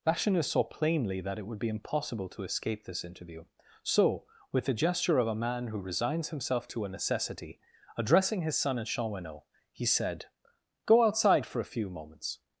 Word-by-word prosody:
Lacheneur 170 +2 +3
saw - - +2
plainly 145 - -1
that 95 +2 -5
it 105 - -8
would 110 0 -8
be 115 - -1
impossible 110 -2 -3
to 100 - -9
escape 105 +3 -3
this 90 -1 -5
interview, 85 -2 -13 0.4
so, - - +3 0.3
with 130 - 0
the 135 - +1
gesture 175 +5 +2
of 120 -3 +3
a 110 - -1
man 120 +2 -2
who 110 -2 -5
resigns 120 - -2
himself 130 -5 -2
to 115 - -4
a - - -5
necessity, 95 - -3 0.4
addressing 190 - +4
his 160 -2 0
son 135 -3 +1
and 115 -1 -5
Chanlouineau, 95 -11 -4 0.3
he - - -6
said: - - +2 0.6
"Go 230 +2 +8
outside 215 -2 +5
for - - -5
a - - -2
few 110 -6 -4
moments." 80 -3 -8
115 Hz, 180 wpm, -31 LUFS, 95-155 Hz, 0.6 s, Go